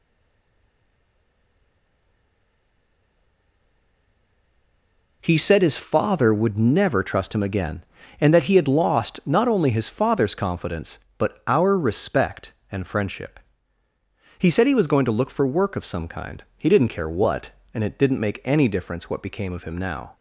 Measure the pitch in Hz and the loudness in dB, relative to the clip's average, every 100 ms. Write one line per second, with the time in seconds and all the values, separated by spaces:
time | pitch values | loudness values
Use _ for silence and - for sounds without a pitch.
0 | _ _ _ _ _ _ _ _ _ _ | _ _ _ _ _ _ _ _ _ _
1 | _ _ _ _ _ _ _ _ _ _ | _ _ _ _ _ _ _ _ _ _
2 | _ _ _ _ _ _ _ _ _ _ | _ _ _ _ _ _ _ _ _ _
3 | _ _ _ _ _ _ _ _ _ _ | _ _ _ _ _ _ _ _ _ _
4 | _ _ _ _ _ _ _ _ _ _ | _ _ _ _ _ _ _ _ _ _
5 | _ _ - 160 - 202 175 - - 156 | _ _ 0 2 4 4 4 0 -2 -2
6 | 214 180 117 104 113 101 113 160 202 95 | 0 2 2 2 0 2 2 2 2 0
7 | - 98 - 110 101 101 80 80 - _ | 0 -2 -2 -4 -2 -2 -4 -6 -14 _
8 | - - 147 165 147 190 139 143 180 139 | -20 0 4 4 4 2 4 2 2 0
9 | 107 - - 170 240 208 143 113 - - | -2 -8 -2 0 2 2 2 0 -4 -2
10 | 214 220 107 - 98 87 87 82 71 - | 0 2 0 0 -4 -4 -6 -8 -10 -14
11 | _ _ - - - 135 190 196 135 - | _ _ -4 -2 -2 0 2 2 0 -2
12 | - 139 92 - - _ _ 95 92 104 | -2 0 -2 -4 -20 _ _ -10 -4 -4
13 | 98 - - - _ _ _ _ _ _ | -4 -8 -14 -16 _ _ _ _ _ _
14 | _ _ _ _ 180 190 262 262 156 143 | _ _ _ _ 2 4 4 2 2 2
15 | 123 107 131 - 139 156 196 - - 90 | 2 0 -2 -2 -2 0 -2 -4 -6 -8
16 | 82 - 78 - - _ 156 196 117 - | -8 -10 -12 -14 -18 _ 4 4 4 -2
17 | 78 82 107 67 - _ _ 120 104 - | -6 0 0 0 -8 _ _ -4 -4 0
18 | 139 131 104 - 123 151 127 92 - 85 | 0 2 -2 -4 -2 2 2 0 -6 -10
19 | - - 98 - 98 87 - 85 95 71 | -8 -8 -8 -8 -8 -8 -8 -6 -6 -6
20 | 60 - | -12 -20